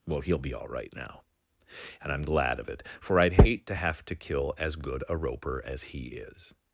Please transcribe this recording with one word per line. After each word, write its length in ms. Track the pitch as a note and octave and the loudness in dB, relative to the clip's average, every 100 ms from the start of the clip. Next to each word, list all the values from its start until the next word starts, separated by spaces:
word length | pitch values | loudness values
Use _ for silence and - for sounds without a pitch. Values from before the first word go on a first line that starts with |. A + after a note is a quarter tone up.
| - | -2
Well, 140 | D2+ | -4
he'll 180 | D#2+ D#2 | 0 0
be 140 | C2+ | -2
all 140 | A#1 - | -8 -8
right 240 | B1 - | -8 -10
now, 260 | B1 A#1+ - _ _ _ _ _ - - - | -12 -14 -14 _ _ _ _ _ -16 -16 -10
and 100 | C#2+ | -6
I'm 120 | C#2+ | -4
glad 360 | D2 D#2 C2 B1 | 0 2 2 -2
of 80 | - | -6
it, 180 | - - - | -10 -12 -14
for 200 | - F#2 | 2 6
I'd 140 | F2 | 8
hate 320 | F#2 A2+ A2+ - | 10 10 8 -4
to 80 | |
have 320 | G2 F2 D#2 - | -2 -2 -4 -10
to 100 | F2 | -12
kill 380 | - C#2 C#2+ - | -4 -2 -2 -2
as 180 | D#2+ D#2 | -4 -4
good 280 | C#2 C2 - | -6 -6 -4
a 80 | E2 | -4
roper 460 | D#2+ B1 C#2+ C2 - | -4 -6 -8 -8 -6
as 280 | C2+ - | -8 -8
he 140 | C#2 A#1+ | -8 -10
is." 460 | A#1 G#1 - - _ _ | -12 -14 -18 -20 _ _